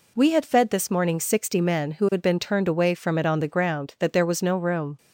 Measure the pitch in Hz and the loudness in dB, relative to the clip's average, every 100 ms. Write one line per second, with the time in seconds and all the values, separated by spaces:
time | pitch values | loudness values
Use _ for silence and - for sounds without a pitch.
0 | _ 226 285 320 - 240 240 190 - 180 | _ 0 2 2 2 2 4 -2 -2 0
1 | 175 165 - 214 - 180 175 165 147 151 | 0 -2 -2 -2 0 0 0 0 -4 -2
2 | 196 190 185 175 - 202 185 165 175 175 | 0 2 0 -2 -2 -2 0 0 0 0
3 | 180 165 160 156 156 180 180 151 139 - | -2 0 0 0 -2 -2 -2 -2 -8 -4
4 | 170 180 175 170 180 185 175 170 147 147 | 0 0 0 0 -2 -2 -2 -2 -4 -10
5 | _ | _